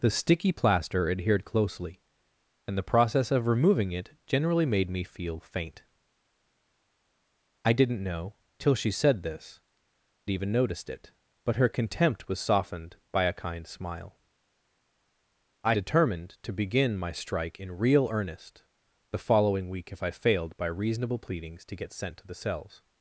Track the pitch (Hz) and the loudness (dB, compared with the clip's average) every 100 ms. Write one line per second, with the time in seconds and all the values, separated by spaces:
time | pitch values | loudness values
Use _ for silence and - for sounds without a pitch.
0 | 120 - - 165 196 - 113 90 - 92 | 2 0 2 2 2 2 2 2 2 0
1 | 82 92 92 104 - 110 104 - 85 87 | 0 0 2 0 0 0 0 -2 -10 -12
2 | _ _ _ _ _ _ - 98 - 117 | _ _ _ _ _ _ -6 -4 2 4
3 | 117 135 127 135 117 117 170 160 95 87 | 4 2 2 0 2 4 4 4 0 -4
4 | - _ _ 135 160 170 156 101 90 92 | -8 _ _ 0 2 0 2 2 0 -2
5 | 87 - 85 82 - 92 85 - _ _ | -6 -6 -6 -6 -8 -8 -8 -12 _ _
6 | _ _ _ _ _ _ _ _ _ _ | _ _ _ _ _ _ _ _ _ _
7 | _ _ _ _ _ _ 117 117 127 117 | _ _ _ _ _ _ 2 4 4 2
8 | 95 85 92 - _ _ 143 131 110 - | -4 -4 -8 -12 _ _ 0 2 0 2
9 | 147 110 82 78 - - _ _ _ _ | 2 2 -4 -8 -16 -20 _ _ _ _
10 | _ _ - 95 98 113 123 87 - 65 | _ _ -4 -2 0 0 0 -2 -8 -14
11 | - _ _ _ - 113 127 - 113 - | -16 _ _ _ -4 2 2 0 -4 2
12 | 170 113 - 95 - 101 95 87 82 - | 0 0 -6 -6 2 0 0 -10 -12 -18
13 | _ 95 90 - 87 85 85 - 87 85 | _ 0 0 -2 -8 -8 -12 -10 -10 -10
14 | 87 _ _ _ _ _ _ _ _ _ | -14 _ _ _ _ _ _ _ _ _
15 | _ _ _ _ _ _ 110 110 95 160 | _ _ _ _ _ _ 0 0 2 2
16 | 147 85 87 - - 95 98 120 135 101 | 2 0 -8 -12 -8 -4 0 2 2 0
17 | 87 76 - 87 82 - 95 90 120 143 | -4 -6 -6 -4 -4 -8 -12 0 4 4
18 | 131 107 95 80 - - _ _ _ _ | 4 -2 -4 -8 -18 -20 _ _ _ _
19 | _ - - 110 104 98 90 92 - 98 | _ -8 4 4 6 2 -4 -8 -10 -6
20 | 90 - 120 98 82 - 85 85 107 113 | -6 0 2 2 0 -4 -4 -2 -2 -2
21 | 120 120 - 87 80 82 - 95 - - | -2 -4 -4 -8 -8 -14 -14 -10 -10 -8
22 | 92 82 - 90 110 90 - - _ _ | -10 -10 -16 -8 -6 -6 -8 -20 _ _